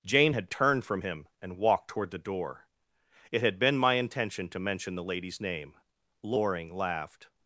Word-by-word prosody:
Jane 145 +3 +7
had 110 -9 -3
turned 135 -3 +3
from 95 - -3
him 85 -6 -7
and 90 -1 -11
walked 110 +3 +3
toward - - -4
the - - -7
door. 95 -2 -7 0.6
"It - - +1
had 95 - +2
been 135 +2 +6
my 130 -1 +6
intention 115 -7 -2
to 95 - -8
mention 95 -1 -3
the 90 - -6
lady's 90 +1 -6
name," 85 -8 -5 0.5
Loring 90 -6 -1
laughed. 95 -1 -5
95 Hz, 175 wpm, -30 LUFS, 90-120 Hz, 0.6 s, Jane